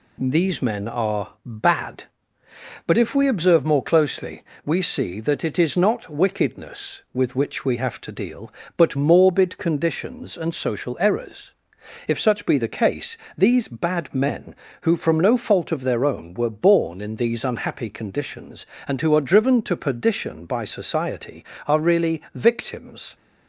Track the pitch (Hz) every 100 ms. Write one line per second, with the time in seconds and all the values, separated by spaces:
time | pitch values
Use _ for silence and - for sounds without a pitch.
0 | _ - 127 151 190 170 120 104 104 123
1 | 110 107 95 _ 123 110 170 151 - -
2 | - _ _ _ _ - - - - 180
3 | 233 277 277 202 170 170 143 147 - 160
4 | 147 - 160 - _ - - 175 175 -
5 | 101 98 110 143 165 156 160 175 190 240
6 | - 147 190 - 143 - 76 - - -
7 | _ 123 127 127 143 - 135 120 127 -
8 | - 110 92 76 110 - - - 165 139
9 | 147 175 185 180 185 - 170 147 165 -
10 | - 78 92 - 165 - 127 104 - 123
11 | 208 156 71 - - _ _ _ - -
12 | - 156 214 208 - 143 113 - 226 80
13 | - - - - 214 247 - 120 175 180
14 | 151 135 139 85 76 - - - 165 151
15 | - 160 185 247 - 196 151 147 127 120
16 | 143 92 85 90 120 110 190 190 85 90
17 | 104 110 120 117 131 117 - - 110 -
18 | 107 139 139 - 76 - - - - 135
19 | 156 151 139 196 233 247 - 165 151 120
20 | 226 - - - 87 120 110 - - 156
21 | 170 98 - - - - - 151 160 170
22 | 165 165 - 127 220 233 - - - -
23 | - - _ _